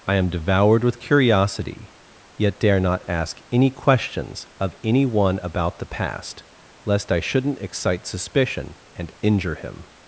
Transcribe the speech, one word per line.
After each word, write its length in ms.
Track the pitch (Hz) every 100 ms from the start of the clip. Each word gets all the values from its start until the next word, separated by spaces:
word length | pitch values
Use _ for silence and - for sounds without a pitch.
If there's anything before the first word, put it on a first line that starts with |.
| -
I 80 |
am 140 | 98 92
devoured 540 | 85 80 95 104 113
with 160 | 120 -
curiosity, 960 | - 143 123 101 101 - - - - - - - - -
yet 220 | 101 -
dare 200 | 107 98
not 280 | 92 90 -
ask 320 | 85 80 - -
any 180 | 120 131
questions 800 | - - 127 - - 57 - - -
of 160 | 98 -
any 220 | 113 127
one 340 | 135 107 98 95
about 360 | 90 90 85 -
the 60 |
past, 580 | 90 - 85 50 - - - - - -
lest 260 | - 101 -
I 80 | 87
shouldn't 400 | - 135 135 135
excite 460 | 101 - 101 90
suspicion 720 | - 92 - 143 127 - 69 78 -
and 180 | - 85 -
injure 340 | 107 101 85
him. 320 | 76 - 50 85 -